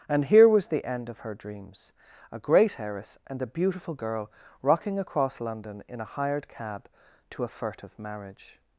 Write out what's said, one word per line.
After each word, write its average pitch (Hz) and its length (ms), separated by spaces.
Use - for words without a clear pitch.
And 147 180
here 220 240
was 214 180
the 151 180
end 123 240
of 113 100
her 110 160
dreams, 101 560
a 117 80
great 190 400
heiress 104 380
and 131 140
a 127 60
beautiful 175 480
girl 110 360
rocking 170 380
across 143 400
London 110 480
in 117 140
a 110 100
hired 143 360
cab 107 420
to 127 120
a 113 40
furtive - 520
marriage. 104 600